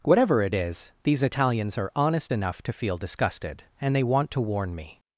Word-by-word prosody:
Whatever 245 - +6
it 100 +1 0
is, 85 -3 -2
these 150 -2 +3
Italians 125 -6 +1
are 95 - -3
honest 150 0 +2
enough 95 -7 -2
to 120 - -4
feel 105 -7 -3
disgusted, - - -2 0.2
and 135 0 +1
they 135 - +3
want 135 +4 +2
to 135 - -1
warn 100 -5 -3
me. 80 -2 -13
115 Hz, 195 wpm, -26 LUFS, 95-135 Hz, 0.2 s, Whatever